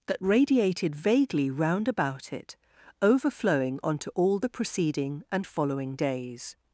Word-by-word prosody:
That 195 - -2
radiated 195 - +3
vaguely 180 - +2
round 165 - -1
about 140 - -2
it, - - -11 0.4
overflowing 200 - +2
onto 155 -2 -3
all 195 +2 +2
the 255 - -2
preceding 155 - -2
and 190 0 -2
following 135 -3 -3
days. 125 -3 -5
165 Hz, 125 wpm, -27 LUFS, 140-205 Hz, 0.4 s, radiated